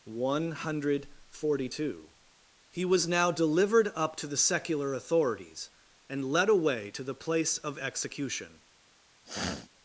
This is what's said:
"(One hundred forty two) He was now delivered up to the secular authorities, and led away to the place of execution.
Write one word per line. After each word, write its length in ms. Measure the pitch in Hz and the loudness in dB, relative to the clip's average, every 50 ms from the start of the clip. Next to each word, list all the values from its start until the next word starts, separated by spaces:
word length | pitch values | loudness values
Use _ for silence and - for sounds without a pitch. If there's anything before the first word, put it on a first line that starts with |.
| _ | _
"(One 500 | 107 110 117 123 131 139 151 165 165 156 | -10 -6 -2 -2 0 0 0 -2 -4 -6
hundred 540 | - - 156 156 151 143 147 143 139 139 - - - - | -6 -6 -4 -4 -2 0 0 0 0 -2 -8 -18 -20 -20
forty 480 | - - - 156 151 147 135 131 123 | -20 -12 -4 -2 0 0 0 -2 -4
two) 380 | - - 156 139 92 82 78 76 - _ _ _ _ _ _ _ _ _ _ _ | -4 -4 -4 -4 -6 -8 -14 -20 -20 _ _ _ _ _ _ _ _ _ _ _
He 140 | - 175 185 | -6 -4 2
was 240 | 180 185 180 165 165 | 2 2 2 2 2
now 240 | 175 175 175 180 | 2 2 2 2
delivered 580 | 165 165 165 156 151 170 202 202 220 226 214 202 - | 2 2 2 4 4 4 4 6 6 4 4 4 0
up 180 | 160 160 156 - | -2 -4 -2 -4
to 120 | - - 147 | -8 -8 -4
the 80 | 143 | 0
secular 580 | 131 - - 175 160 - - 160 143 143 139 135 | 2 2 2 2 0 0 -2 -2 -2 -2 -2 -4
authorities, 760 | 123 - - 165 165 151 127 110 95 92 80 80 - - - - - _ _ _ _ _ - | -6 -2 2 4 4 4 4 0 -2 -8 -14 -12 -14 -14 -14 -16 -20 _ _ _ _ _ -8
and 220 | 139 139 135 131 | -6 -4 -4 2
led 180 | 143 170 190 208 | 2 4 6 6
away 440 | 220 185 156 151 131 113 104 101 | 6 6 6 4 2 0 -4 -8
to 100 | - - | -8 -8
the 160 | 131 131 127 - | -8 -8 -8 -8
place 400 | - 160 165 165 156 - - - | -4 -2 0 0 2 0 -2 -2
of 180 | - 151 135 147 | -4 -8 -6 -4
execution. 840 | 135 131 - - - 135 - - 143 123 - - 98 82 82 80 _ _ _ _ _ _ _ _ _ _ _ _ _ - - - - 85 73 - - - _ _ | -6 -4 -4 -4 -6 -6 -6 -6 -6 -4 -4 -8 -8 -12 -18 -20 _ _ _ _ _ _ _ _ _ _ _ _ _ -10 -8 -6 -4 -4 -6 -8 -12 -18 _ _